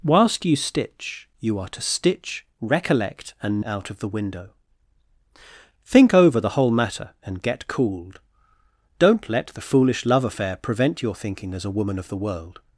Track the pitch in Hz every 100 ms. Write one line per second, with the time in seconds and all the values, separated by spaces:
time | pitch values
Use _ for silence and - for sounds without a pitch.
0 | 156 170 226 - 180 143 - - - _
1 | - - - _ 113 101 95 - - -
2 | 175 - - - _ _ 113 156 - 139
3 | 98 - - _ 104 104 104 101 - 98
4 | 107 107 101 92 98 _ _ _ _ _
5 | _ _ _ _ - - _ _ _ 262
6 | 262 185 175 120 101 - 127 117 107 -
7 | - _ - 95 120 - - - 117 92
8 | 90 - _ _ _ _ _ _ _ _
9 | 180 226 - 113 - - - 135 131 120
10 | 120 131 123 - 98 95 - 107 135 170
11 | 117 98 107 98 95 92 101 101 101 95
12 | - 98 104 87 82 - _